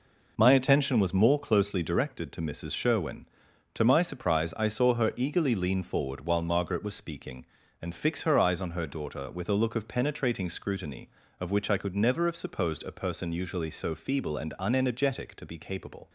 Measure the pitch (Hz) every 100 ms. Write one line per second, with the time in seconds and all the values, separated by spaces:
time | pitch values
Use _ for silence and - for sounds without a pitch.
0 | _ _ _ - 117 135 131 147 143 123
1 | 92 92 110 143 - 107 95 95 82 90
2 | 143 - 82 - 80 71 78 - 123 110
3 | 76 55 - _ _ _ _ - 113 147
4 | 180 - 90 80 82 - 110 - 127 117
5 | 110 - 135 170 147 104 90 95 90 90
6 | 67 67 69 85 85 85 90 87 101 -
7 | - 73 - 64 - _ _ _ 85 -
8 | 160 160 170 135 90 90 90 85 80 78
9 | 73 - 67 87 87 104 110 113 107 123
10 | 139 143 127 113 90 - - 98 82 60
11 | 53 _ _ _ 87 101 - 101 101 95
12 | 113 156 170 160 175 - 87 76 78 -
13 | 92 85 87 85 90 92 80 - 85 80
14 | - 139 82 73 78 - 95 131 131 117
15 | 139 120 65 - 82 82 - 95 87 -
16 | -